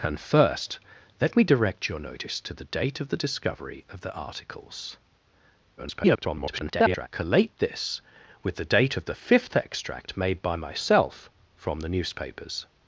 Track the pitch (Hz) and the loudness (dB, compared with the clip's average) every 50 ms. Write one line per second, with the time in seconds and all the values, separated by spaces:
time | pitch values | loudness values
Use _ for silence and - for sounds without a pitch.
0 | - 80 76 - - - - 151 135 80 64 - - - - - _ - - - | -2 -2 -4 -4 -2 4 6 6 6 6 4 -4 -8 -10 -12 -14 _ -20 -20 -20
1 | - _ _ _ 123 - - 233 226 170 143 120 113 98 - _ - - 90 76 | -20 _ _ _ -2 2 4 4 6 6 6 6 6 2 2 _ -6 -6 -6 -6
2 | 73 65 64 - - - - - _ - 76 - 69 - - 78 98 139 135 - | -8 -10 -10 -10 -10 -8 -8 -10 _ -10 -10 -10 -10 -6 -2 -2 -2 -2 -2 -4
3 | 143 139 - 170 - 139 - - - - - - 69 67 69 67 _ - - 90 | -4 -4 -4 -4 -4 -6 -6 -2 -4 -4 -4 -4 -12 -12 -12 -14 _ -16 -16 -10
4 | - 95 - 80 73 - - - - - - - - - - - - - - _ | -10 -10 -8 -8 -10 -8 -10 -12 -12 -12 -14 -14 -16 -16 -14 -14 -14 -14 -14 _
5 | _ _ _ _ _ _ _ _ _ _ _ _ _ _ _ - - 69 - - | _ _ _ _ _ _ _ _ _ _ _ _ _ _ _ -12 -12 -12 -8 2
6 | - - - - - - 76 76 69 - - - 78 78 - 85 226 208 92 - | 4 4 4 4 0 -4 -4 -4 -6 -6 -6 -6 -6 -4 2 2 4 4 4 -2
7 | 62 - - - 85 82 104 185 226 - _ _ - - - - - - - - | -6 -8 -6 -6 -2 2 4 4 4 2 _ _ -2 -2 -2 -6 -8 -8 -8 -10
8 | _ _ _ - - - - _ _ - - - 85 - - 104 127 135 - - | _ _ _ -20 -20 -20 -20 _ _ -6 -4 -4 -2 2 4 4 4 4 0 -4
9 | - - 85 - - - 240 247 - - - 127 - - - - - - 64 60 | -4 -6 -8 -8 4 6 6 6 6 2 -2 -2 -2 0 -10 -10 -8 -8 -10 -10
10 | - - - 95 92 95 95 92 - 87 85 85 80 73 73 - - - 214 196 | -12 -10 -4 -2 0 0 0 0 -2 -2 -2 -2 -6 -8 -8 -8 2 4 6 6
11 | 90 67 - - - - _ _ _ _ _ _ - - 76 78 78 82 90 92 | 6 2 -4 -16 -20 -20 _ _ _ _ _ _ -4 -4 -4 -4 -2 -2 -2 -2
12 | 82 - - - 71 65 - - - - - - - _ _ _ _ | -2 -2 -6 -8 -10 -10 -10 -14 -14 -12 -12 -12 -12 _ _ _ _